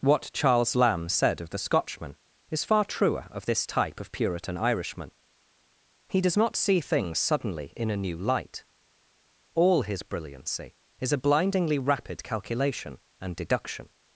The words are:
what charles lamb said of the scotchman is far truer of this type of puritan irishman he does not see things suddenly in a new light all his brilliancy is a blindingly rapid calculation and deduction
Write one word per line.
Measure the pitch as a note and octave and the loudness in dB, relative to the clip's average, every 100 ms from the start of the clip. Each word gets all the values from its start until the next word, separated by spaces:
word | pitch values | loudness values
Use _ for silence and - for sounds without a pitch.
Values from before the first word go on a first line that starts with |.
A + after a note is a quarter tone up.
what | C3+ C#3+ - | 4 2 0
charles | - C#3+ A#2+ A#2+ | 0 4 4 4
lamb | B2 A#2+ F2+ E2+ | 4 4 4 -2
said | - C3 F2 | 2 2 0
of | E2 | -6
the | G2+ | -6
scotchman | - D#3+ - - C#2+ C#2+ _ _ _ | 0 0 0 -10 -10 -12 _ _ _
is | D#3 | -6
far | - G#3+ | 2 2
truer | G3+ - F#3+ D#2+ - | 2 0 0 0 -6
of | G2+ | -6
this | - A2+ - | -2 -2 0
type | - F2+ - | -2 -2 -4
of | G2 | -12
puritan | - G#2+ F2 - F2 | -2 0 0 -4 0
irishman | A#2 G#2+ E2+ - C#2+ _ _ _ _ _ _ _ _ _ _ | 0 0 -2 -8 -10 _ _ _ _ _ _ _ _ _ _
he | F#3 | 0
does | F3+ | 2
not | G3+ A3 | 2 0
see | - - F#3+ | 0 2 2
things | - D3 F2+ E2 | 2 0 0 -4
suddenly | - D3+ A2+ E2 C#2+ - | 0 0 -2 -4 -8 -4
in | A2 | -2
a | |
new | G#2 F#2+ E2 | 0 -2 -2
light | G2+ B2+ - - _ _ _ _ _ _ _ _ _ | 0 -2 -4 -16 _ _ _ _ _ _ _ _ _
all | - F3+ E3+ | 2 4 4
his | G2+ F#2+ | 2 -4
brilliancy | - F#2 D#2 C2+ - - C2+ _ _ _ | -4 -6 -6 -10 -8 -8 -10 _ _ _
is | B2+ | -2
a | C#3 | 0
blindingly | C#3+ D3 F#3+ F#3+ E3 C#3+ | 4 4 2 0 2 0
rapid | C3 C#3 - E2+ | 0 -2 -2 -12
calculation | - A2 - A#2+ C#3 - - C2+ _ _ | -6 -6 -4 0 0 -2 -10 -14 _ _
and | F#2 | -8
deduction | F2 E2 B2 - - - _ _ | -6 -2 -2 -2 -12 -14 _ _